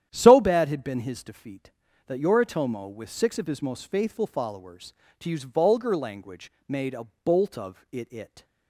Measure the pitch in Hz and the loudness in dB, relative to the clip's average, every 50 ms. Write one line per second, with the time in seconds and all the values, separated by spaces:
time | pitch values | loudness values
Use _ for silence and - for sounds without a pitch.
0 | _ _ - - - 233 254 277 208 196 175 170 160 143 151 139 123 143 131 123 | _ _ -12 8 10 10 10 10 8 4 2 2 2 0 -2 -8 -6 -6 -6 -6
1 | 113 131 123 - - - 104 - _ 117 98 98 _ - _ _ _ _ _ _ | -6 -6 -10 -10 -12 -18 -20 -18 _ -20 -20 -20 _ -20 _ _ _ _ _ _
2 | _ - 135 127 143 175 208 240 240 - - 165 143 123 113 101 98 98 101 107 | _ -12 -8 -2 0 2 4 4 2 0 -2 -2 -2 -2 -2 -6 -8 -12 -12 -14
3 | 113 - - - 226 233 - - 185 160 147 - 151 135 123 - - - - 196 | -14 -14 -2 -2 -2 -2 -2 -4 -6 -6 -6 -6 -6 -8 -8 -10 -10 -6 -4 -4
4 | 220 214 - - 214 - _ 139 123 110 104 95 92 92 87 - - - _ _ | -4 -4 -4 -6 -6 -6 _ -6 -6 -6 -8 -12 -16 -18 -20 -20 -20 -20 _ _
5 | _ _ _ _ - 170 165 151 127 131 _ 160 165 202 226 247 240 240 196 160 | _ _ _ _ -8 -8 -6 -6 -8 -4 _ 2 4 4 4 2 0 -2 -2 -2
6 | 131 110 98 101 92 101 92 85 - - _ _ _ - 139 139 135 135 127 117 | -4 -8 -10 -12 -16 -16 -18 -18 -20 -20 _ _ _ -6 -6 -4 -4 -6 -6 -8
7 | 117 107 _ _ _ 175 170 180 202 190 - 123 101 95 98 _ _ _ - 123 | -14 -16 _ _ _ 2 2 2 2 0 -4 -12 -12 -12 -14 _ _ _ -10 -10
8 | 117 _ - 113 98 _ _ - _ _ _ _ _ | -10 _ -12 -14 -14 _ _ -20 _ _ _ _ _